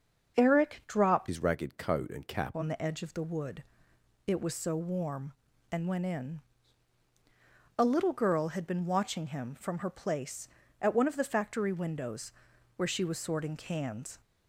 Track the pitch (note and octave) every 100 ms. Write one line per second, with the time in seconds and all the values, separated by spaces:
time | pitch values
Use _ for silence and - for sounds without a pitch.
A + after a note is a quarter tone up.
0 | _ _ _ - B3 C#4+ D4+ - - G#3
1 | F#3+ F3+ - E2 E2+ D#2+ D2+ - - D#2
2 | - - - - C2 E3 D#3 - D#3+ D#3+
3 | E3 - D#3+ E3 C#3 - - _ _ _
4 | _ _ - F#3 E3+ - F3 D#3+ E3+ F3+
5 | D#3+ C#3 C#3+ - _ _ _ E3+ E3+ F3+
6 | F#3 D#3+ B2+ E3 _ _ _ _ _ _
7 | _ _ _ _ _ - _ - A#3+ C#4+
8 | F#4 C4+ G#3 D#3+ D#3+ E3+ E3 F3+ F3 F#3
9 | G3+ - D#3 C#3+ A#2+ C#3+ - F3 F#3+ -
10 | G3+ D3+ B2 - - _ _ _ G#3+ G#3+
11 | C#4 C#4+ C4+ A3 G#3 A3+ G3+ F3 E3+ D3+
12 | A#2+ A2 - - - _ _ - F3 -
13 | F3 D#3+ - D#3 D3+ D#3 - E3 C3+ A2
14 | C#3+ - _ _